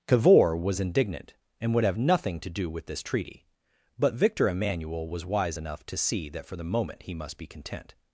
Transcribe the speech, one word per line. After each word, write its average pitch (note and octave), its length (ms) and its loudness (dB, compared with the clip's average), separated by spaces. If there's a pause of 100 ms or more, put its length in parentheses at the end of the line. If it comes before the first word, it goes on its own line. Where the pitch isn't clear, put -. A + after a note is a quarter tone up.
Cavour A#2 500 8
was F2+ 220 -2
indignant, F#2+ 560 -2 (240)
and A#2 140 -2
would A2+ 100 2
have F#2+ 140 2
nothing A2+ 420 0
to F#2 100 -8
do F2 200 -4
with D#2+ 180 -8
this D2+ 140 -8
treaty. - 440 -6 (540)
But B2+ 160 2
Victor C#3 340 2
Emmanuel E2+ 580 -2
was E2 180 -6
wise F2+ 340 -2
enough D#2 300 -8
to - 100 -8
see E2 320 -4
that C#2+ 160 -10
for F#2 100 -10
the E2+ 80 -8
moment F#2 400 -4
he F#2 100 -8
must D#2 240 -8
be D#2 80 -10
content. - 500 -12 (180)